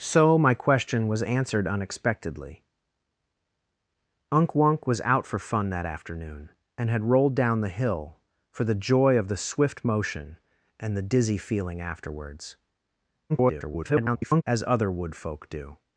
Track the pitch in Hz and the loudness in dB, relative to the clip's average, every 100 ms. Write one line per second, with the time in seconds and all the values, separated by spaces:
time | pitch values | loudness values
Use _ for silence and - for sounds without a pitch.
0 | - 160 156 160 147 120 - 131 - 120 | 2 4 6 6 4 4 2 2 2 0
1 | 110 107 110 127 131 107 90 101 95 - | 0 0 0 -2 0 0 0 -2 -4 -2
2 | 123 107 85 67 69 80 _ _ _ _ | -2 -2 -8 -8 -12 -14 _ _ _ _
3 | _ _ _ _ _ _ _ _ _ _ | _ _ _ _ _ _ _ _ _ _
4 | _ _ _ 147 165 147 151 156 - 117 | _ _ _ 2 2 4 2 2 0 -2
5 | - 127 - 107 - 110 101 90 85 78 | 2 0 0 -6 -2 -2 0 -2 -4 -8
6 | - 82 80 73 78 _ _ - 117 113 | -10 -10 -10 -12 -16 _ _ -4 -2 0
7 | 110 127 139 131 120 113 104 92 127 85 | 2 4 4 2 0 0 -2 -2 -2 -2
8 | 73 - _ _ _ - 113 101 98 131 | -8 -16 _ _ _ -4 -2 -2 2 4
9 | 135 123 95 98 - - 143 - 120 107 | 6 4 0 -4 -4 0 0 0 -2 0
10 | 101 80 73 80 _ _ _ _ 110 101 | -2 -6 -12 -16 _ _ _ _ -6 -6
11 | 98 127 110 101 - 104 90 87 87 82 | 0 2 2 -2 -2 -4 -2 -6 -8 -8
12 | 78 76 73 73 - - _ _ _ _ | -10 -10 -12 -14 -18 -20 _ _ _ _
13 | _ _ _ 151 127 73 76 78 82 147 | _ _ _ 2 2 2 -6 -6 0 0
14 | 117 120 - 165 139 117 - 120 101 87 | 2 -2 2 0 2 -2 0 0 0 -2
15 | 85 78 82 76 - 78 71 73 _ | -6 -8 -10 -10 -10 -12 -12 -16 _